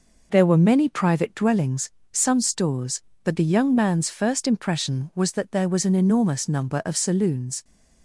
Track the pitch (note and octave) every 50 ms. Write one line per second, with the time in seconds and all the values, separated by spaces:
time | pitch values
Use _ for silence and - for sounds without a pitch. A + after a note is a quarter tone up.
0 | _ _ _ _ _ _ - F#3+ F#3 F3 E3+ D#3+ E3+ G#3+ B3 C#4 D4+ C#4 _ -
1 | - F3 E3+ D#3 E3+ - _ - G#3 A3+ A#3 G3+ D3+ C3 C3 C3+ - - _ _
2 | - _ - - - C4 B3+ B3+ A3+ - - - F#3+ D#3 C3+ B2+ B2+ B2+ - -
3 | _ - - _ _ F#3 E3 - E3 D#3 F3+ A3 C4 C#4 B3+ A#3+ G#3+ G3 F3 E3
4 | D#3+ - - - G3+ A3+ C4+ - - C4+ A#3 - - G3+ E3+ D3+ - - C3+ C3
5 | C3+ D#3+ _ F3+ F#3+ F3+ - G#3 F#3+ - - G3 F#3 F3+ F3+ F#3 F3+ G3 F#3 F#3
6 | F#3 F#3+ G#3+ A#3+ A#3 F3+ C#3 C3+ - - D3+ C#3 C3+ C3 D3 C#3+ - - D#3+ -
7 | - G3 F3+ F#3+ G#3 F3+ C#3+ B2+ B2 B2 - - _ _ _ _ _ _ _ _